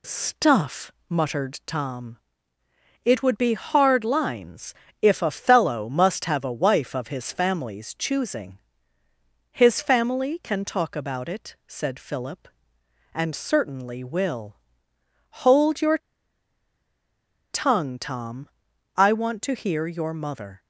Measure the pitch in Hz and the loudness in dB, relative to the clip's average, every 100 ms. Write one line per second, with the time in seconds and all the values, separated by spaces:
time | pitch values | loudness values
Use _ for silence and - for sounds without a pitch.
0 | - - - - 302 247 143 - - _ | -12 -8 -8 0 4 4 2 -8 -16 _
1 | _ 170 151 147 135 139 - 160 139 123 | _ -2 0 -2 -6 -8 -6 -4 -4 -6
2 | 120 117 _ _ _ _ _ _ _ _ | -12 -16 _ _ _ _ _ _ _ _
3 | - 247 262 214 240 220 - 294 277 254 | 2 4 2 2 0 0 0 4 6 4
4 | 220 285 269 113 87 82 - - _ _ | 0 -2 -2 -6 -12 -16 -18 -18 _ _
5 | 208 190 165 - - 247 170 117 110 143 | 4 4 0 0 6 6 6 -2 -2 4
6 | 185 - - 147 135 120 180 196 131 131 | 4 4 -4 -2 -2 2 2 2 0 -6
7 | 120 135 - - 185 185 123 101 110 - | -6 -8 -8 -2 -2 -2 -6 -10 -14 -10
8 | - 277 247 - 92 95 _ _ _ _ | -4 -2 -2 -6 -10 -16 _ _ _ _
9 | _ _ _ _ _ - 240 - - 247 | _ _ _ _ _ 4 4 4 0 2
10 | 233 254 269 330 - 196 196 202 165 156 | 2 -2 -4 -6 -4 -4 -2 -2 -2 -4
11 | 139 131 131 208 - - _ - 139 127 | -6 -6 -6 -10 -12 -20 _ -6 -6 -6
12 | - 139 127 - _ _ _ _ _ _ | -8 -6 -6 -12 _ _ _ _ _ _
13 | _ 147 165 147 - 302 160 131 127 123 | _ -4 -4 -4 0 0 0 -6 -8 -10
14 | 127 165 190 123 104 _ _ _ _ _ | -6 -2 -2 -4 -10 _ _ _ _ _
15 | _ _ _ - 254 277 302 302 311 311 | _ _ _ 2 6 6 6 2 0 0
16 | _ _ _ _ _ _ _ _ _ _ | _ _ _ _ _ _ _ _ _ _
17 | _ _ _ _ _ - 285 214 143 127 | _ _ _ _ _ -4 0 0 0 -6
18 | - 127 117 123 143 _ _ _ _ - | -8 -6 -8 -10 -14 _ _ _ _ 2
19 | 196 220 226 220 - 262 208 156 160 165 | 4 4 -2 -4 -6 -4 -2 -2 -4 -6
20 | 160 160 151 139 101 95 | -6 -6 -8 -8 -12 -14